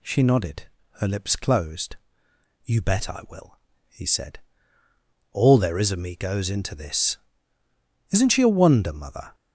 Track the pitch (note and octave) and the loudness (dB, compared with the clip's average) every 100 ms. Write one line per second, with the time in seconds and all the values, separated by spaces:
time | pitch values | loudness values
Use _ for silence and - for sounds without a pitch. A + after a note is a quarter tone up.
0 | - - B2+ B2+ F2 D2+ - _ _ - | -2 2 2 2 -2 -10 -18 _ _ -6
1 | G2+ G2+ - - - A#2+ D#2+ D#2+ - - | -4 -4 -4 -4 0 0 -2 -10 -12 -14
2 | _ _ _ _ _ _ - A2+ G#2 F#2 | _ _ _ _ _ _ -4 -2 0 -2
3 | - - - - - _ _ _ _ - | -4 -10 -14 -18 -18 _ _ _ _ -10
4 | - - - - - _ _ _ _ _ | -6 -4 -6 -16 -20 _ _ _ _ _
5 | _ _ _ G2 A#2+ C3+ F2+ F2 G#2 F2+ | _ _ _ 2 6 6 4 0 -2 -2
6 | F2+ F2 F#2 G2+ F#2+ G2+ F#2 D2+ D2 - | -6 -6 -4 -2 -2 -4 -6 -10 -8 -4
7 | - - _ _ _ _ _ _ _ _ | -4 -6 _ _ _ _ _ _ _ _
8 | _ G3+ C4 - B3 F#3+ F3 B2+ F2 D2+ | _ 0 2 4 2 6 6 6 2 -6
9 | C#2+ - - _ _ | -12 -14 -18 _ _